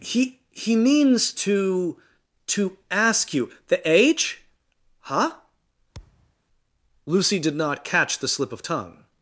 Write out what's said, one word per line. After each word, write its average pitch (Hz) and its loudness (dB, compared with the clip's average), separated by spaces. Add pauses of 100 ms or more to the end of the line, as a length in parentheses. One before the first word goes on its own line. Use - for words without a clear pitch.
"He 254 -2
he - -2
means 262 4
to 190 -2 (500)
to 190 -2 (120)
ask 214 0
you." 127 -2 (180)
"The 180 2
age 247 2 (580)
huh!" 220 -2 (1700)
Lucy 185 0
did 147 -2
not 151 -4
catch - -2
the 131 -6
slip - -4
of 113 -14
tongue. 98 -8 (180)